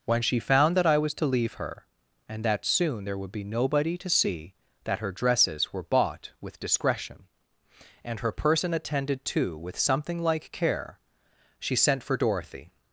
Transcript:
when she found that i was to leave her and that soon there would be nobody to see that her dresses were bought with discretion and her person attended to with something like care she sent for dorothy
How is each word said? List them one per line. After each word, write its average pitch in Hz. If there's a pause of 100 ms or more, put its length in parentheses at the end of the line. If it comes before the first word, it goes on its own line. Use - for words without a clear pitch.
when 117
she 120
found 143
that 175
i 151
was 151
to -
leave 123
her - (420)
and 110
that 107
soon 156
there 98
would 98
be 104
nobody 139
to 180
see 95 (320)
that 101
her 101
dresses 95
were 92
bought 98
with -
discretion - (760)
and 117
her 113
person 160
attended 139
to 98
with 85
something 151
like 160
care - (600)
she -
sent 135
for 131
dorothy 87 (220)